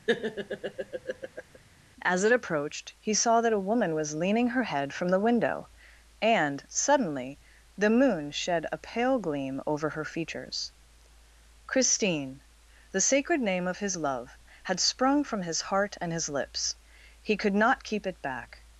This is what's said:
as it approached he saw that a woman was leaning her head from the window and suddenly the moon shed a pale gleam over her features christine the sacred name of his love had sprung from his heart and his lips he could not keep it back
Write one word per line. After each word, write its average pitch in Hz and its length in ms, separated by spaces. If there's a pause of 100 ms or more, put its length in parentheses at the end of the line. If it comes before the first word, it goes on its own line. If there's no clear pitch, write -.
(2000)
as 180 220
it 220 80
approached 156 680
he 214 140
saw 233 260
that 226 140
a 196 120
woman 202 280
was 156 200
leaning 202 340
her 240 160
head 143 280
from - 160
the 190 160
window 185 460 (500)
and 160 480
suddenly 147 720 (380)
the 202 100
moon 214 440
shed 165 380
a 160 60
pale 247 420
gleam 143 480
over 151 220
her 151 160
features - 720 (920)
christine 151 760 (500)
the 190 80
sacred 285 400
name 185 260
of 180 120
his 196 180
love 135 420 (260)
had - 140
sprung 277 460
from 202 200
his 165 180
heart 202 400
and 170 100
his 165 160
lips - 480 (460)
he 208 160
could 202 160
not 220 300
keep 208 220
it 185 140
back 127 460 (140)